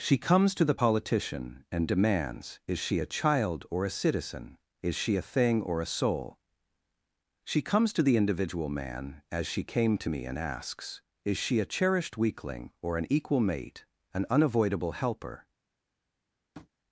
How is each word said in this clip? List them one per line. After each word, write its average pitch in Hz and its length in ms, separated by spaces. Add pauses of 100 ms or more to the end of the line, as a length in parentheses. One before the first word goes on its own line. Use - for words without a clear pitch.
She 135 140
comes 190 380
to 160 100
the 139 160
politician 82 920
and 85 160
demands, 90 800
Is 90 100
she 90 220
a 78 60
child 113 640
or 90 160
a 98 120
citizen? 76 600 (240)
Is 87 140
she - 220
a 90 120
thing 117 320
or 85 200
a 82 120
soul? 80 480 (1080)
She - 160
comes 214 320
to - 80
the 131 160
individual 87 500
man, 69 540 (100)
as 85 160
she - 160
came 113 360
to 85 100
me 67 180
and 65 100
asks, - 680 (220)
Is 104 140
she 117 220
a 101 120
cherished 185 460
weakling 69 540 (100)
or 85 160
an 85 100
equal 147 320
mate, 76 460 (300)
an 95 160
unavoidable 107 600
helper? 107 520 (1500)